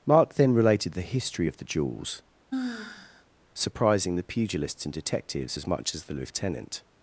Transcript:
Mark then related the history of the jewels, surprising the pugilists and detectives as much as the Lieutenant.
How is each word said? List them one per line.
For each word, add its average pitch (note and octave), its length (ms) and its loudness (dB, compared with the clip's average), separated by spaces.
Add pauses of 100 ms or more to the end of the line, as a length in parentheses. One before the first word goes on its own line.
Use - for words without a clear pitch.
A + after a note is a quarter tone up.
Mark D3+ 280 6
then C3+ 200 6
related G#2+ 400 4
the F2+ 80 -6
history F2+ 460 -2
of D#2+ 120 -2
the - 80 -14
jewels, B1+ 580 -4 (1300)
surprising G2+ 600 2
the F2+ 80 -2
pugilists F2+ 640 -4
and D2 80 -6
detectives - 640 -6
as C#2+ 100 -8
much - 300 -4
as D#2 100 -8
the D#2 80 -10
Lieutenant. C2+ 720 -6 (200)